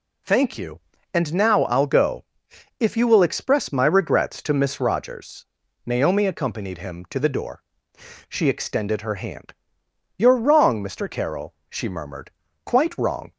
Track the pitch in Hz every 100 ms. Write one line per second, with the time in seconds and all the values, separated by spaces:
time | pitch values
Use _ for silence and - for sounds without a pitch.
0 | _ _ - 208 277 - 82 78 _ _
1 | _ 170 156 175 220 202 135 127 143 143
2 | 87 62 _ _ _ - _ _ 226 226
3 | 240 220 175 - - 277 - 131 139 185
4 | 165 117 69 - - 143 139 - 123 80
5 | - 52 - - _ _ _ _ - 123
6 | 147 196 202 - 135 104 98 87 95 87
7 | 87 131 143 120 60 - _ _ _ _
8 | - - _ - 147 - - 117 104 107
9 | 110 98 107 69 - - _ _ _ _
10 | _ - 233 254 233 311 185 110 98 -
11 | 95 - 87 76 76 _ _ - 110 87
12 | 73 69 - _ _ _ - 240 320 -
13 | 110 67 -